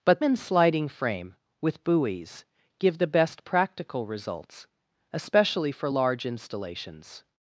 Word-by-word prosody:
But 180 +7 +5
and 265 -5 +3
sliding 170 -6 +3
frame, 100 -10 -5 0.3
with 155 0 -2
buoys, 105 - -1 0.3
give 190 -4 +3
the 175 - +2
best 160 0 +2
practical 175 - -1
results, 105 -1 -9 0.5
especially 190 -7 +2
for 145 +1 -4
large 130 -2 0
installations. 95 -9 -9
145 Hz, 120 wpm, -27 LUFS, 110-170 Hz, 0.5 s, But